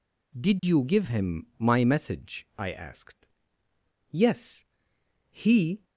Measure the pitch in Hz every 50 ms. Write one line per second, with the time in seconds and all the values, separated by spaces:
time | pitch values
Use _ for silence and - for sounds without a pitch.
0 | _ _ _ _ _ _ - 123 120 190 214 185 - 175 170 147 127 127 185 214
1 | 190 120 117 107 95 90 85 80 - _ _ _ 113 117 120 127 123 120 139 156
2 | - - 90 69 - - - - - _ _ - 101 92 - - 85 69 - -
3 | - - - _ _ _ _ _ _ _ _ _ _ _ _ _ _ _ _ _
4 | _ _ - 156 220 240 208 - - - - - - _ _ _ _ _ _ _
5 | _ _ _ _ _ _ _ - - 208 240 220 170 156 190 - _ _ _